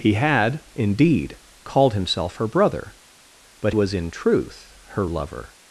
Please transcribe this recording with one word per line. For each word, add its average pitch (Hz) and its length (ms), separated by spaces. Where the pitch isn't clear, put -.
He 107 120
had, 123 480
indeed, 107 640
called 135 300
himself 92 440
her 113 100
brother, 151 480
but 104 140
was 101 240
in 85 180
truth - 640
her 101 180
lover. 73 480